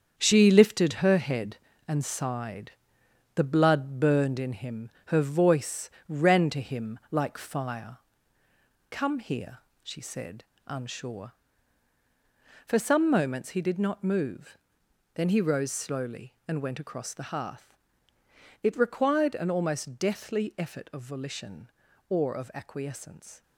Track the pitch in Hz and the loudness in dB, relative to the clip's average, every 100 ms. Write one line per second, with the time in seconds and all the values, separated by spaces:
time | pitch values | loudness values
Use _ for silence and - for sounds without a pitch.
0 | _ _ - 214 208 190 214 - 170 - | _ _ 4 8 10 10 8 6 0 2
1 | 190 190 139 123 104 - _ _ - 151 | 2 2 2 -4 -4 -12 _ _ -4 -4
2 | 139 - 131 123 117 98 - _ _ _ | -2 -4 -4 -4 -8 -10 -14 _ _ _
3 | _ _ _ - 139 156 160 151 135 131 | _ _ _ -2 2 6 6 4 0 0
4 | 151 143 135 127 127 110 123 113 117 _ | 4 4 2 -2 -6 -6 -8 -10 -12 _
5 | - 160 139 151 175 160 - - - - | -2 0 2 4 6 6 0 -10 -12 -18
6 | - 147 170 180 160 143 120 127 110 117 | -10 2 4 6 4 0 -6 -6 -6 -10
7 | _ 151 143 - - 143 127 117 104 123 | _ -2 -2 -8 -8 -6 -6 -8 -12 -18
8 | _ _ _ _ _ _ _ _ _ - | _ _ _ _ _ _ _ _ _ -4
9 | 277 285 - 127 101 127 _ _ - - | -2 -4 -4 -6 -6 -16 _ _ -16 -14
10 | - 131 113 107 _ _ - 135 120 - | -12 -12 -12 -14 _ _ -12 -10 -10 -10
11 | 127 110 101 _ _ _ _ _ _ _ | -10 -10 -14 _ _ _ _ _ _ _
12 | _ _ _ _ _ - - 226 - 302 | _ _ _ _ _ -20 -2 -2 2 2
13 | 320 240 139 127 - 185 175 180 202 - | 4 2 2 -4 -6 -4 -4 -2 -2 -2
14 | 190 196 135 87 - - _ _ _ _ | -2 0 -2 -6 -18 -20 _ _ _ _
15 | _ - 175 214 160 143 135 - - 135 | _ -4 0 2 2 0 -2 -6 -6 -4
16 | 123 113 127 _ - 156 135 127 151 127 | -4 -8 -16 _ -6 -4 -4 -6 -10 -10
17 | - - 139 156 117 - _ _ _ _ | -10 -12 -8 -6 -6 -10 _ _ _ _
18 | _ _ _ _ - _ 214 247 233 - | _ _ _ _ -20 _ -2 2 0 2
19 | 269 302 302 - 175 180 170 147 - 127 | 2 4 2 0 -2 0 0 -2 -8 -2
20 | 196 202 - 214 208 - 170 - - 139 | -2 -2 -4 -4 -4 -6 -8 -10 -14 -14
21 | 123 139 135 - 113 85 123 _ _ _ | -10 -10 -8 -10 -12 -16 -20 _ _ _
22 | _ 180 139 127 123 139 - 143 139 135 | _ 0 0 -4 -8 -12 -12 -10 -8 -10
23 | - 165 - - _ | -16 -20 -20 -20 _